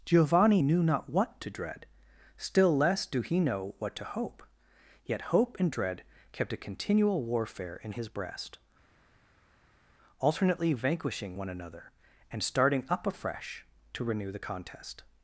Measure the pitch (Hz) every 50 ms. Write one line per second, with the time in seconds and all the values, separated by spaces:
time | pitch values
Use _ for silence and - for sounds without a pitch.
0 | - - 170 170 156 135 170 175 202 220 208 190 139 139 160 180 170 160 151 -
1 | - - 127 180 226 - - _ - 104 101 - 90 80 - - - _ _ -
2 | - - - - - - _ - - - _ 190 190 180 156 139 143 165 196 196
3 | - - - 127 110 - 160 185 175 135 104 98 95 98 - _ 110 101 - -
4 | 101 - - 220 240 - - - - _ _ _ _ _ _ _ _ - - _
5 | _ - 113 104 - - 165 196 247 240 - - 185 170 - 120 101 92 90 -
6 | - - - - - - - - 107 - 113 - - 104 98 - - - 208 214
7 | 208 208 196 160 120 117 120 117 110 - - - 92 87 85 - - 110 101 120
8 | 117 110 _ 101 92 87 - - - - - _ _ _ _ _ _ _ _ _
9 | _ _ _ _ _ _ _ _ _ _ _ _ _ _ _ _ _ _ _ _
10 | _ _ _ _ - 143 156 - 196 185 180 - 170 170 147 113 120 131 165 -
11 | - 131 - - 110 95 90 95 98 95 90 90 87 85 82 85 - - _ _
12 | _ _ _ _ _ _ - 110 - - - 135 127 139 139 131 127 - 175 185
13 | - - - - - 90 80 - - - - - - _ _ _ _ - - -
14 | 123 113 110 107 101 98 98 101 - - 98 92 90 - - - - - - -
15 | - _ _ _